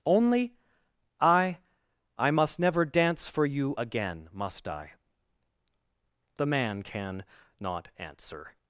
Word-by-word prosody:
Only, 240 +7 +4 0.6
I 175 +1 +5 0.6
I 140 - +3
must 155 +2 +2
never 175 -1 +3
dance 170 +2 +2
for 150 - +1
you 140 0 -2
again, 100 -9 -5
must 100 -2 -8
I?" 75 0 -9 1.4
The 145 - 0
man 120 -9 0
can 95 -2 -8 0.4
not - - -6
answer. - - -13
145 Hz, 110 wpm, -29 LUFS, -, 1.4 s, I